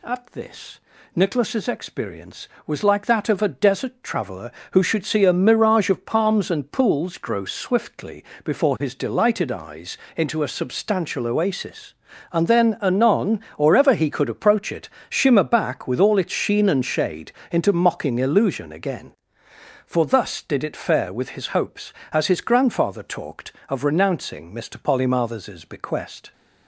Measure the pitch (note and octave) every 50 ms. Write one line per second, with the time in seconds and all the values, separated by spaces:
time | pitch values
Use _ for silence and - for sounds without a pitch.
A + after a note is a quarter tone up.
0 | - A3 B3 B3+ _ _ _ C3 F#2 - - - - - - - _ _ _ -
1 | - _ _ E3 F#3+ F#3+ - B3 A3+ - - A3+ - B3 A3+ A3+ - - _ -
2 | A2+ G2 E2+ D#2+ E2 F2+ - - - _ - - _ - D3+ C3+ - G3+ G3+ G3+
3 | G3+ - A#3 G#3+ - - G#3 F3+ G#3+ F#3 C3 _ - G3+ G3 - - B3+ _ _
4 | - - - C3 G#2 F#2+ F#2+ F#2 G#2 A#2+ - - - - - F#3 F3+ - - G#3+
5 | - - - G#3+ G3 F#3 F3 F3+ F#3+ G#3+ A3+ A3 A3 A3 A3 A3+ G3 - F#3 -
6 | _ - - A3 A3 G#3+ A3 G#3+ F#3 - F3 D3+ C3+ _ - - C4 A3+ D#3 C#3
7 | E3 F#3 - - - - A2 G2+ G2 - - - - - B3 A#3 - - _ -
8 | - E2 D2 D2 _ - - - - D#3 C#3+ - F3 D3 C3 A2 C#3+ B2+ - _
9 | C3+ A2 A2 D#3 G#3 A#3+ A#3 - E3+ B2 A2 F2 D#2 D#2 D2+ D#2+ F2 - - -
10 | - - - - D#3+ C#3+ D#3 D#3 D3+ B2 - - E3 B2+ - - - - G3+ F#3
11 | E3 - - C#3+ A#2 A#2 A#2+ D3 E3+ G3+ F#3+ - - - - - - - _ _
12 | _ _ - - - - - E3 E3+ E3 A#3 A#3 A#3 A3+ G#3 - G#3 F#3+ F3+ G3
13 | A3+ A#3 E3+ A#2 B2 F#3 A3+ G#3 - - - - D3 D3+ F3 A3+ - C#4+ A3 C3
14 | D#3 D3 - - D3 A#2+ A2 _ - B2+ A2 G#2 - - G2+ E2 - - - -
15 | - _ - - - C4+ B3 G#3 D#3 B2 - A3 D3 A2 C3 _ - - B2+ C3
16 | F#3+ G#3+ G#3+ G3 F3+ - - - - - G#3 G#3 G#3 G3+ D#3 C3 A#2+ - - -
17 | C#3 G2 D#2+ D#2 D#2+ - _ - - - - E3+ E3 G3+ F3+ E3+ F3+ F3+ - -
18 | - C#3+ A#2+ A#2+ C3 C3+ D3+ G3+ A#3 G3 - - F2+ D2+ D#2 - - C#3 B2+ G2+
19 | - C#2+ _ _ _ _ _ _ _ _ - - - - - - _ _ - E3+
20 | D#3 C#3 - F3 D3+ - - - - - D3+ C3 D3 D3+ - - - - E3 C3+
21 | G2+ F2+ F#2+ A2+ B2+ - - C3+ B2 - - F#3 C3+ - _ - - - - -
22 | - - - D#3 D#3 - F#3 - - - A#3 B3 C4+ B3 - - C#3 G2+ F#2+ G#2+
23 | G2 - - - D#2 D2+ - - - - _ - - - C#3+ B2 C3+ C#3+ D3+ F3
24 | G3 G3 F3+ - - - F#2 D2+ D#2+ E2+ G2 A#2 - - - - _ - C#3 B2+
25 | C3 B2+ B2+ B2+ A#2+ A2+ A#2 G#2+ - - F#2+ E2+ - _ G#2 - - - D#3+ A#2
26 | - - - - - - _ _ _ _ _ _ _